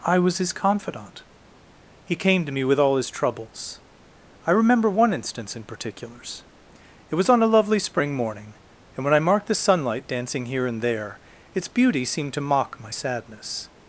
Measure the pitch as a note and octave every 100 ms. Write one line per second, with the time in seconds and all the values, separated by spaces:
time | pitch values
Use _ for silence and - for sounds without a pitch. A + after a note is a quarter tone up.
0 | - F3+ F3+ F3 F3+ - G3 G#3 - A2
1 | G#2 - - - - - - - - -
2 | - F3 F#3+ F#3 D3 C3+ C3 C#3 C#3 C3+
3 | B2 - C3+ A2+ A2+ - - - - -
4 | - - - - - G3 A3+ A#3+ A3 F#3+
5 | A#3 D3 - - G#2+ A#2 G#2+ A2 A#2 -
6 | A#2 A#2+ - - - - - - - -
7 | - D#3 F#3+ A#3+ A3+ A3 G#3 G#3+ - -
8 | D3 C3+ A2+ G#2+ G#2+ - - - - -
9 | C3+ D3+ E3 G3+ - G#3+ - F3+ C3 A2+
10 | - B2 B2 C3+ A#2+ C3 B2+ A2+ A#2+ A2+
11 | G#2 - - - - F#3+ - - B3+ D#3
12 | B2 - C#3+ D3 C#3+ C#3 B2 - G#2+ -
13 | C3+ B2 - G#2+ - - - -